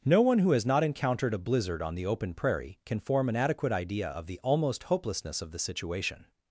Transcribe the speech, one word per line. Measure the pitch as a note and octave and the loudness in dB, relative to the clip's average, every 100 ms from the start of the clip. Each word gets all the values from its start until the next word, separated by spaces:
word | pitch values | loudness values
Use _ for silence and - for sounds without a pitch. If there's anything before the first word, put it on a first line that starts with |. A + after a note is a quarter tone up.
No | C3 F#3 | 6 6
one | B3 A#3+ | 6 6
who | F#3 | 4
has | B2+ | 4
not | A2 C3+ | 4 2
encountered | D#3 C#3 C3 B2 B2+ | 2 0 -2 0 0
a | G#2 | -2
blizzard | F#2 B2+ F#2 D#2+ | 0 0 0 -2
on | D#2+ | -2
the | E2+ F2+ | -2 -2
open | A2 F#2+ | -2 -4
prairie | E2 C#3 E2 C2 - - | -2 -2 -2 -6 -16 -6
can | A2 | -6
form | - C#3 C3 | 0 0 2
an | |
adequate | A2+ C#3 - C#3 | 0 0 0 -2
idea | G2 F2+ G#2 F2 | -2 -2 -4 -4
of | C#2+ | -6
the | E2+ F2+ | -8 -6
almost | B2+ D3+ D3+ - | 0 2 0 -2
hopelessness | - F3+ A#2 F#2 - - | -2 -2 -2 -6 -6 -8
of | D#2+ | -8
the | E2+ | -6
situation. | - F2 E2+ F2+ - - - _ _ | -6 -6 -6 -4 -4 -8 -20 _ _